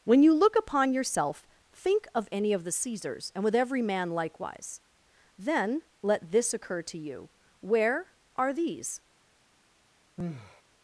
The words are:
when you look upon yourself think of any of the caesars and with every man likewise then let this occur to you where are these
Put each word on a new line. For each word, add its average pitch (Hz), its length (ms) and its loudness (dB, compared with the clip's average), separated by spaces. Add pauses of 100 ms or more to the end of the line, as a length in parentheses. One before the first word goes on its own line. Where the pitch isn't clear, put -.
when 262 200 8
you 320 100 10
look 381 220 4
upon 277 380 2
yourself 170 540 -2 (260)
think 403 420 0
of 170 160 0
any 208 220 0
of 180 100 -2
the 170 80 -6
caesars 165 640 -6
and 190 100 -4
with 214 120 2
every 254 260 2
man 190 300 -2
likewise - 680 -8 (560)
then 247 440 0 (200)
let 196 300 0
this 233 220 2
occur 185 300 -6
to - 140 -12
you 147 320 -12 (300)
where 233 480 0 (280)
are 262 180 -2
these 262 460 -6 (1800)